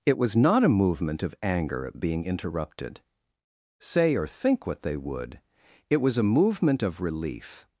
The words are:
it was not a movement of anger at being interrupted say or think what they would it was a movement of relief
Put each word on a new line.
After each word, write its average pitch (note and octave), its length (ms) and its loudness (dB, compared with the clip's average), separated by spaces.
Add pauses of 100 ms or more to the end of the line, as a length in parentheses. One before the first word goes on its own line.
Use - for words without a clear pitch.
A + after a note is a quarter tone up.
it C3+ 120 2
was A2+ 180 0
not E3+ 280 4
a G3+ 60 4
movement F2 520 2
of F#2 220 -6
anger E2 420 -2
at B1+ 140 -12
being E2 260 -2
interrupted E2 760 -6 (800)
say E3 360 0
or E2 100 0
think B3+ 400 -2
what D#2 160 -6
they D2 160 -4
would C2 420 -8 (500)
it D3+ 80 4
was B2+ 200 2
a A#2 60 2
movement D3 580 2
of F2 200 -4
relief D#2+ 680 -6 (120)